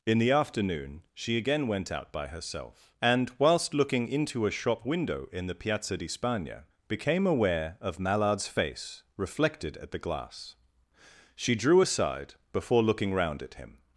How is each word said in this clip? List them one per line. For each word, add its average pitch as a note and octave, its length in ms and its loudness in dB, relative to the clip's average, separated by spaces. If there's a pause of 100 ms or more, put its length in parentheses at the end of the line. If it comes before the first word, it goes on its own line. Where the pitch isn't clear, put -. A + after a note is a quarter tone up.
In A2+ 140 4
the A2+ 140 4
afternoon F2+ 680 0 (120)
she A#2 240 -4
again C#3 300 0
went G2 240 -2
out D2 200 -8
by D2 160 -6
herself, D#2+ 640 -12 (100)
and, B2 360 2
whilst E3 360 4
looking C3+ 340 2
into C3 400 -2
a G2 40 0
shop A#2 360 -4
window B2 480 -2
in F2+ 140 -6
the F2 80 -6
Piazza G#2+ 420 -4
di E2+ 100 -8
Spagna, D#2+ 560 -6 (240)
became E3 400 0
aware F2+ 540 2
of F#2+ 180 -6
Mallard's G#2 480 2
face - 560 -4 (140)
reflected F#2+ 640 -2
at D2 120 -12
the F2 80 -8
glass. D2 560 -8 (800)
She - 200 0
drew C#3+ 260 6
aside C#2+ 560 0 (180)
before A2+ 300 4
looking G#2+ 300 2
round D#2+ 280 0
at C2 140 -12
him. A#1 220 -18 (200)